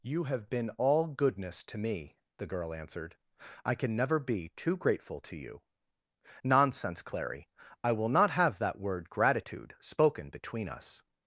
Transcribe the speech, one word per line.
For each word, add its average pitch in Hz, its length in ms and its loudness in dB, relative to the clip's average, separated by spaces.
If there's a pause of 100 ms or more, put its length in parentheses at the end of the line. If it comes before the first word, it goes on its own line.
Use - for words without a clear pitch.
"You 156 200 -2
have 127 260 -4
been 117 300 -2
all 147 300 4
goodness 98 560 0
to - 120 -8
me," 104 400 -4 (200)
the 101 100 -6
girl 85 260 -4
answered; 80 440 -8 (460)
"I 123 120 2
can 117 200 -2
never 135 220 2
be 110 380 -2
too 180 200 0
grateful 101 460 0
to - 160 -12
you." 60 240 -10 (800)
"Nonsense, 131 600 2
Clary; 71 480 -6 (340)
I 120 80 2
will 110 160 2
not 165 240 4
have 147 280 2
that 101 200 -2
word 92 300 -4
gratitude 110 720 0
spoken 143 480 2
between 101 420 -6
us. - 320 -12 (240)